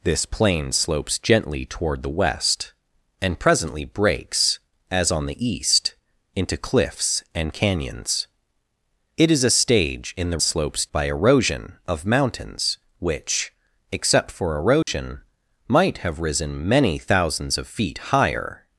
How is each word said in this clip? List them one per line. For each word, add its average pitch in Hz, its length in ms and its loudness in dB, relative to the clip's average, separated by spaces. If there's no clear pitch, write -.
This 80 220 2
plain 82 460 0
slopes - 480 -2
gently 76 460 2
toward 73 360 -4
the 69 160 -4
west, - 560 -2
and 92 160 0
presently 80 480 0
breaks, - 720 0
as 90 220 2
on 76 160 -2
the 76 180 -6
east, - 500 0
into 92 220 -2
cliffs - 680 0
and 80 180 -2
canyons. 69 720 -2
It 160 140 4
is 147 140 4
a 120 80 4
stage 69 680 2
in 87 140 -2
the 82 80 -2
slopes - 540 -2
by 73 120 0
erosion 76 680 2
of 82 180 -2
mountains 110 720 -2
which, - 540 -4
except - 400 0
for 80 260 -4
erosion, 76 640 0
might 160 320 2
have 80 220 -4
risen 76 480 -2
many 110 300 4
thousands 85 580 0
of 67 100 -8
feet - 320 -4
higher. - 640 -2